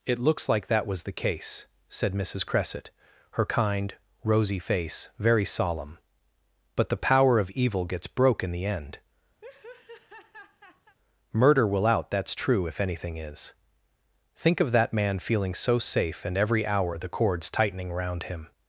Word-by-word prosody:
"It 125 Hz, -1 st, -1 dB
looks 155 Hz, +5 st, +2 dB
like 105 Hz, -, +1 dB
that 110 Hz, -2 st, +1 dB
was 95 Hz, -4 st, -2 dB
the -, -, -7 dB
case," -, -, -2 dB, 0.2 s
said 100 Hz, -, 0 dB
Missus 100 Hz, -3 st, 0 dB
Cresset, -, -, -1 dB, 0.4 s
her -, -, -1 dB
kind, 100 Hz, -3 st, -2 dB, 0.3 s
rosy 110 Hz, -3 st, +1 dB
face 85 Hz, -2 st, 0 dB
very 115 Hz, -1 st, +3 dB
solemn. 80 Hz, -4 st, +1 dB, 0.8 s
"But -, -, +1 dB
the -, -, -4 dB
power 130 Hz, -3 st, +5 dB
of 95 Hz, -2 st, -4 dB
evil 105 Hz, -4 st, -1 dB
gets 90 Hz, 0 st, -5 dB
broke 130 Hz, -6 st, +2 dB
in 90 Hz, -, -5 dB
the 90 Hz, +2 st, -6 dB
end. 85 Hz, -9 st, -6 dB, 2.3 s
'Murder 130 Hz, +1 st, +5 dB
will 100 Hz, +1 st, 0 dB
out', 115 Hz, -, +1 dB
that's 100 Hz, -1 st, 0 dB
true 105 Hz, -10 st, 0 dB
if 80 Hz, -, -8 dB
anything 85 Hz, -3 st, -4 dB
is. 75 Hz, -2 st, -2 dB, 0.8 s
Think 165 Hz, 0 st, +1 dB
of 125 Hz, -, +1 dB
that 115 Hz, -1 st, +3 dB
man 100 Hz, -3 st, 0 dB
feeling 95 Hz, -2 st, -2 dB
so 120 Hz, +6 st, +5 dB
safe 85 Hz, -7 st, +2 dB
and 90 Hz, +1 st, -4 dB
every 110 Hz, +1 st, +1 dB
hour 95 Hz, -5 st, -1 dB
the 90 Hz, -, -8 dB
cords 90 Hz, -4 st, +2 dB
tightening 95 Hz, -4 st, -1 dB
round 90 Hz, 0 st, -5 dB
him." 80 Hz, -3 st, -10 dB
100 Hz, 155 wpm, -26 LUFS, 90-115 Hz, 2.3 s, power